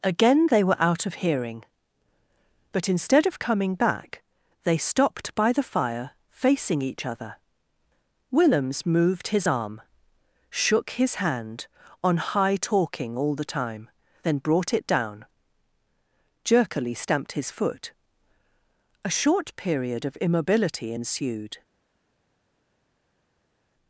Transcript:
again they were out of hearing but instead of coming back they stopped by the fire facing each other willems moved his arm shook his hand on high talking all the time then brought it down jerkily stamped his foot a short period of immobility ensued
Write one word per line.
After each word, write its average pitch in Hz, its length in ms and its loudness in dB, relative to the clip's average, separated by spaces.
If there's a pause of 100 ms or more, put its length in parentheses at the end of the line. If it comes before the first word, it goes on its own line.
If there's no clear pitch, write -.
again 240 460 6
they 208 140 6
were 185 180 2
out 170 240 2
of 190 100 -6
hearing 120 500 -4 (1040)
but 180 160 -2
instead 226 400 4
of 359 100 -4
coming 196 380 -2
back - 460 -2 (420)
they 170 140 2
stopped - 580 0
by 214 160 2
the 254 160 0
fire 123 440 -4 (180)
facing 254 520 0
each 131 240 -6
other 117 300 -8 (960)
willems 190 540 2
moved 170 420 2
his 208 180 0
arm 113 380 -2 (680)
shook - 400 0
his 254 260 0
hand 120 500 -4 (380)
on 175 140 4
high 196 400 0
talking 147 600 -2
all 147 160 0
the 143 160 -6
time 113 400 -6 (320)
then 151 160 0
brought 160 340 0
it - 140 -2
down 113 400 -2 (1200)
jerkily 147 500 2
stamped - 380 -2
his - 180 -4
foot - 420 -6 (1120)
a 196 60 -4
short - 480 0
period 127 480 -2
of 135 100 -6
immobility 170 800 0
ensued 117 680 -6 (2250)